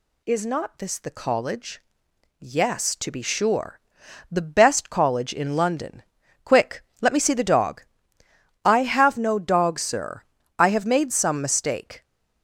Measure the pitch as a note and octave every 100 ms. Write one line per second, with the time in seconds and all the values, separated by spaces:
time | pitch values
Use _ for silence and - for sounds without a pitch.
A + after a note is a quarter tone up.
0 | _ _ - A#3 A3 C4+ F4 _ F#3+ -
1 | - - - A#2 B2+ A#3 - - _ _
2 | _ _ _ _ C3 C3+ A3+ G3+ - -
3 | - C#3 A#2 - G#3+ E3 - - _ _
4 | - - - F3 D#3+ D3+ A#3+ C#4+ - F#3+
5 | D3 B2 C3 - C#3+ D3 F3 E3 - -
6 | _ _ _ _ - C4 - - _ _
7 | - C#4+ - B3 G3 C#3 F#2+ - _ _
8 | _ _ _ _ _ _ G3 A#3 B3+ A#3+
9 | C#4 A#3+ A3 G#3+ E3+ F3+ E3+ D#3+ - A2
10 | C#2+ - _ _ _ - F3+ G#3+ G3+ C4
11 | C#4 - F3 D3 C#3 - D3+ A#2+ - -
12 | _ _ _ _